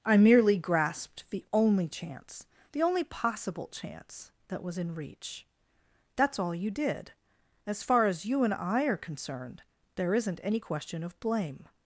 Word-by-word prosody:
I 220 -1 +6
merely 215 -1 +9
grasped 165 -3 -1
the 195 - -7
only 210 -5 +4
chance, 170 +3 -12 0.2
the 310 +2 -2
only 350 +1 +3
possible 235 -6 -4
chance - - -13 0.2
that 185 -2 -7
was 180 0 -7
in 170 -2 -4
reach. 155 -4 -10 0.7
That's 275 -2 +2
all 175 -2 -2
you 200 +5 -3
did. 280 +7 -3 0.6
As 210 0 -4
far 240 -4 +5
as 185 -2 -2
you 260 +2 +1
and 205 -4 +2
I 235 +11 0
are 250 -9 +1
concerned, 135 -6 -10 0.3
there 185 +2 0
isn't 200 -8 -1
any 220 +3 0
question 165 -4 -7
of 175 0 -10
blame." 215 - -3
200 Hz, 160 wpm, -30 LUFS, 170-230 Hz, 0.7 s, merely